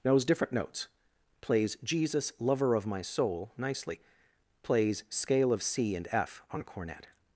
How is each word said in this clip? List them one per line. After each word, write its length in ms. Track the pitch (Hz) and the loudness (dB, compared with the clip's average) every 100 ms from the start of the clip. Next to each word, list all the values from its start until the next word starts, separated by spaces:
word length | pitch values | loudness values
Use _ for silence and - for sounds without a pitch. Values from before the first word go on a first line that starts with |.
Knows 220 | 127 135 | 4 4
different 280 | 131 160 - | 4 0 0
notes. 340 | 120 82 - - _ _ _ _ _ | -2 -4 -8 -12 _ _ _ _ _
Plays 360 | - 113 107 - | 0 2 2 -2
"Jesus, 500 | 113 165 156 147 - - | -4 -2 0 -2 -4 -4
Lover 340 | 120 135 135 | 0 2 2
of 140 | 110 104 | 2 0
my 160 | 98 | -6
Soul" 480 | 90 - 117 85 101 | -4 0 0 -2 -8
nicely. 440 | - 131 135 - - _ _ _ _ _ _ | -6 -6 -6 -8 -10 _ _ _ _ _ _
Plays 400 | - 120 107 98 - | 0 2 2 0 -4
scale 440 | - - 135 127 | -4 2 2 4
of 80 | 107 | 2
C 340 | - - 110 | 0 0 0
and 120 | 90 87 | -2 -2
F 300 | 110 85 - - | -2 -2 -8 -10
on 120 | - | -10
cornet. 440 | - - 82 - - _ _ | -8 -10 -10 -12 -18 _ _